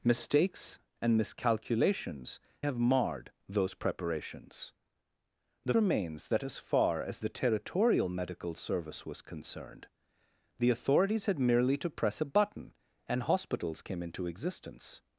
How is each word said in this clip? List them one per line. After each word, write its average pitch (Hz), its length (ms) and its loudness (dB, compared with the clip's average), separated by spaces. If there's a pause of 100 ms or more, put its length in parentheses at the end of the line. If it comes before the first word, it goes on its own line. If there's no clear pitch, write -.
Mistakes - 760 2 (200)
and 117 160 2
miscalculations 110 1200 0 (220)
have 139 160 -2
marred 120 560 2 (160)
those 98 240 2
preparations: - 1000 -4 (920)
the 127 100 0
remains 117 540 0
that, 110 160 2
as 131 140 -6
far 92 440 2
as 95 180 -4
the 107 100 -2
Territorial 127 800 0
Medical 90 440 -4
Service 82 520 -4
was 78 160 -6
concerned, 67 680 -10 (720)
the 120 100 2
authorities 180 560 2
had 170 160 0
merely 123 380 4
to - 100 -6
press - 320 0
a 151 60 0
button 139 480 0 (340)
and 123 140 0
hospitals 123 580 0
came 90 220 -6
into 87 240 -4
existence. - 760 -6 (180)